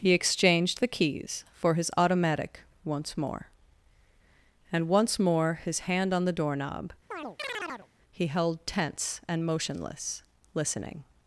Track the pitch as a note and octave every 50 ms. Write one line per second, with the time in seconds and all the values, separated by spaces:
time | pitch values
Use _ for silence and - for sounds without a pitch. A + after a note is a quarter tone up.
0 | G3 F#3 F3+ F3 - - - - - F3+ E3+ E3+ F3 F3+ - - B3 A#3+ - -
1 | F3+ D3 - - - - - - - - _ - - E3+ D#3+ E3+ E3 - - -
2 | F3 F3 F#3 F3+ F3 D#3+ D3+ C#3 - - - - - - _ _ - D#3+ D3 C#3+
3 | D#3 - - - D3 - - - - - - _ - _ _ _ _ _ _ _
4 | _ _ _ _ _ _ _ _ _ _ _ _ _ - - E3+ E3 E3 F#3 G3+
5 | A3+ A#3 - - G3 F3 E3+ D#3+ D#3+ D#3+ E3+ - - F3 D#3+ - - - F3+ F#3
6 | F#3+ F#3+ F#3 F3+ F3+ F3+ E3+ E3+ D#3 D3 C#3+ C#3 C#3 D3 - - - F3 - _
7 | _ _ A4+ F4 D4+ A#3+ - - D5 C5+ A#4+ G#4+ F4+ E4 C4 G#3+ F#3 _ _ _
8 | _ _ _ - F3+ D#3 C#3 F3+ E3+ E3+ E3 D#3+ _ - - G3 E3 C#3+ - -
9 | - - - - - - E3+ E3 E3 E3 D#3+ D#3+ - - C#3+ - D#2 - - -
10 | - - - - _ _ _ _ _ _ _ E3 D3+ - - A2 - - - D#3
11 | C#3 _ _ _ _